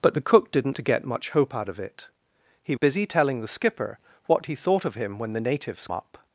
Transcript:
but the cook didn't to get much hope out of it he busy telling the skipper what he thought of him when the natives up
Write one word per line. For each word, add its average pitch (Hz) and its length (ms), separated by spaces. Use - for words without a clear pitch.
but - 120
the 151 80
cook - 300
didn't 135 260
to 131 100
get - 220
much 120 260
hope 143 240
out 104 140
of 95 100
it - 300
he - 120
busy 170 320
telling 139 340
the 110 60
skipper 107 520
what - 200
he 151 80
thought 185 300
of 107 100
him 101 240
when 110 140
the 110 80
natives 123 500
up - 280